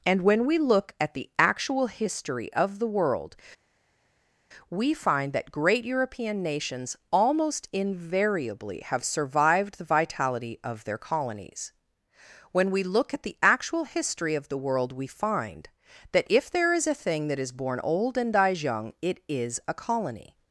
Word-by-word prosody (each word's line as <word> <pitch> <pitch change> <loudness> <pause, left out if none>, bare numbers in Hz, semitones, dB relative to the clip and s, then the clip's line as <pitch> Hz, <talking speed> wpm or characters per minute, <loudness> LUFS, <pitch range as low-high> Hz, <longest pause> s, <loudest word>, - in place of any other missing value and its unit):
And 185 0 +4
when 210 +4 +6
we 315 +5 +3
look 225 -11 +3
at 150 0 -1
the - - -8
actual 265 -2 +4
history 185 - -5
of 200 +1 +1
the 235 - 0
world, 225 - -1 1.4
we 240 - +1
find 140 - +1
that - - -3
great 185 +11 +3
European 245 -5 -2
nations 140 -6 -4 0.2
almost 290 - +3
invariably 185 - -2
have 130 -2 -3
survived 155 +7 +3
the 175 -4 -13
vitality 130 -7 0
of 115 -1 -8
their 105 0 -4
colonies. 120 - -6 0.8
When 185 +1 +3
we 195 0 +1
look 225 +10 0
at 285 - -5
the - - -8
actual 330 -1 +5
history 220 - -2
of 145 -1 -5
the 140 - -4
world, 130 -2 -1
we 135 +1 -7
find, 210 +8 -4 0.4
that - - +3
if 475 - +4
there 345 -1 +4
is 335 -2 +2
a 300 -1 0
thing 155 -5 -2
that 140 -1 -2
is 130 -1 -4
born 130 -1 -4
old 230 +11 0
and 235 -2 0
dies 190 -5 +4
young, 110 -6 -3
it 180 +2 -3
is 120 -4 -3
a 160 - -2
colony. 220 - -4
180 Hz, 160 wpm, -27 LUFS, -, 1.4 s, when